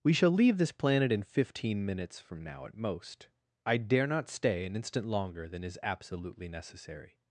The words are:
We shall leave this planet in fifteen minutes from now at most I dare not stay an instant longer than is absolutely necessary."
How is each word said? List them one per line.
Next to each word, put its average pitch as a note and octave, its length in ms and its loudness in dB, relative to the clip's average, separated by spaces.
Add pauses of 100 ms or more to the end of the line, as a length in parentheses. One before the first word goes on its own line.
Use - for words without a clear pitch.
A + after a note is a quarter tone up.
We D#3+ 100 6
shall F3 180 6
leave G#3+ 260 6
this E3+ 140 2
planet C#3 400 2
in G#2+ 100 2
fifteen G#2+ 640 -2
minutes F#2 340 -4
from E2 240 -12
now C#2 220 -10
at - 100 -16
most G2+ 540 -6 (360)
I A#2+ 120 2
dare B2 300 2
not D3+ 220 -2
stay F#2 360 0
an F#2 100 -6
instant G#2+ 300 -4
longer F#2 420 -4
than F2 160 -8
is F2+ 200 -8
absolutely F2+ 680 -6
necessary." D#2+ 720 -14 (100)